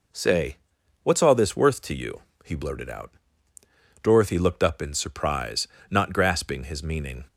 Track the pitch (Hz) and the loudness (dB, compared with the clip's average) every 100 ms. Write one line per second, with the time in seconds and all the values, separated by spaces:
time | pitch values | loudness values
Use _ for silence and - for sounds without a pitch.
0 | _ - 110 90 67 - _ _ _ _ | _ -2 2 2 0 -10 _ _ _ _
1 | - 170 160 120 104 - 139 - - 69 | 0 4 6 6 2 2 0 0 -8 -8
2 | 58 50 _ _ - 80 73 64 62 52 | -8 -12 _ _ -10 -8 -6 -8 -10 -12
3 | - _ _ _ _ - _ _ _ _ | -16 _ _ _ _ -20 _ _ _ _
4 | 110 113 101 87 90 - 90 - 73 73 | 6 6 6 2 0 2 0 0 -8 -6
5 | - - 78 71 57 55 - - - 98 | -8 -4 -4 -4 -6 -8 -10 -14 -2 -2
6 | 92 92 92 85 - 69 69 76 76 80 | 0 0 0 0 -6 -10 -8 -10 -6 -6
7 | 69 64 65 | -6 -12 -16